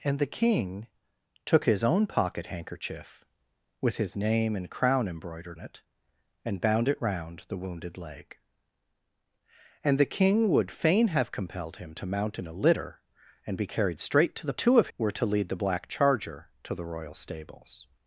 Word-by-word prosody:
And 140 -1 0
the 140 -1 -2
king 110 - 0 0.6
took - - +4
his 110 -1 +4
own 190 - +4
pocket 90 - -1
handkerchief, 85 -2 -9 0.6
with - - 0
his - - 0
name 110 +1 +1
and 90 -3 -7
crown 125 -3 +2
embroidered 85 0 -10
it, - - -14 0.6
and 95 -3 -4
bound 110 +4 +2
it 140 - 0
round 85 -6 -4
the 100 - -5
wounded 90 -1 -8
leg. 75 -4 -13 1.4
And 140 -1 +3
the 145 - +3
king 205 +2 +4
would - - +3
fain 205 +8 +4
have 155 -3 0
compelled 90 -4 -7
him 80 -3 -13
to 95 - -6
mount 100 +3 -3
in 95 - -6
a 80 - -10
litter 155 - +1 0.4
and - - -5
be - - -1
carried - - -1
straight - - +4
to - - -5
the - - -2
two 245 +1 +5
of 225 - +7
were 110 -3 0
to 110 - +2
lead 105 -3 0
the 95 - -3
black 95 -1 -2
charger 120 - +1 0.2
to - - -5
the 85 - -7
royal 80 -3 -8
stables. 80 -1 -5
100 Hz, 175 wpm, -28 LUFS, 85-140 Hz, 1.4 s, of